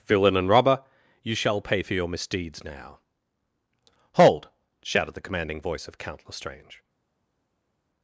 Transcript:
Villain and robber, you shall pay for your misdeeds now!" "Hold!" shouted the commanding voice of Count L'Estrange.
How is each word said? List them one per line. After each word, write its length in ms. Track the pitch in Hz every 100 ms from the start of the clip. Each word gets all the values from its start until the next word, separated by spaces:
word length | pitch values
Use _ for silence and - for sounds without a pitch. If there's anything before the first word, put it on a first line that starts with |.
Villain 300 | - 104 98
and 140 | 92 92
robber, 320 | 113 127 131 _ _ _ _
you 120 | 113
shall 260 | 110 120 104
pay 220 | - 101
for 100 | -
your 140 | 95 87
misdeeds 560 | 85 - 98 82 76
now!" 360 | 80 69 69 73 _ _ _ _ _ _ _ _ _ _ _
"Hold!" 360 | - 160 78 - _ _ _
shouted 320 | - - 78
the 80 | 90
commanding 400 | - 92 80 78
voice 260 | 87 78 -
of 100 | -
Count 300 | - 76 -
L'Estrange. 560 | - - 67 - - _ _ _ _ _ _ _ _ _ _ _ _